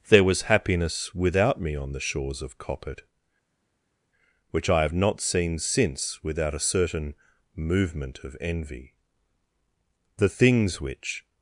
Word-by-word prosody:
There 100 - +10
was 95 -1 +2
happiness 90 -6 +1
without 90 +2 +2
me 80 -4 -4
on 70 -1 -8
the 65 - -8
shores 70 -1 -4
of - - -11
Coppet, - - -9 1.5
which - - -2
I 80 - +5
have 75 +1 0
not 100 +4 +1
seen 85 -3 0
since - - 0
without 80 -1 -3
a - - -5
certain 85 -6 0 0.4
movement 80 -5 -2
of - - -13
envy. 80 -7 -8 1.2
The 100 - +4
things 110 -5 +4
which 70 -3 -7
85 Hz, 130 wpm, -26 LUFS, 75-95 Hz, 1.5 s, There